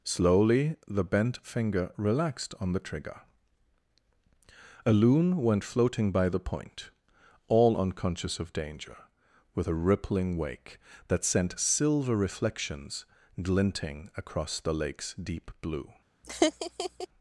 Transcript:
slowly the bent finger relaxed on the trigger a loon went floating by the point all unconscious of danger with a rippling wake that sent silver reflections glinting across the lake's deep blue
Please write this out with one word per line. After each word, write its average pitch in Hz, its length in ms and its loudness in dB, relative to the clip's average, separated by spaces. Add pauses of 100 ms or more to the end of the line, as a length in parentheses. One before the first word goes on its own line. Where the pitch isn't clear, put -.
slowly 110 720 4 (100)
the 98 160 -2
bent 104 420 0
finger 101 500 -2
relaxed 127 640 -2
on 90 140 0
the 92 60 0
trigger - 420 -10 (1600)
a 113 100 4
loon 139 440 6
went 113 260 2
floating 117 480 0
by 92 200 2
the 90 100 -2
point - 500 -10 (580)
all 113 300 4
unconscious 92 600 -4
of 82 140 -8
danger 76 420 -10 (580)
with 87 140 -2
a 85 80 -2
rippling 92 640 0
wake 71 400 -8 (300)
that 90 160 0
sent 90 360 0
silver 147 600 0
reflections 95 880 -4 (360)
glinting 90 760 0
across - 420 -8
the 82 140 -4
lake's 76 400 -6
deep 82 380 -10 (100)
blue 78 340 -8 (1300)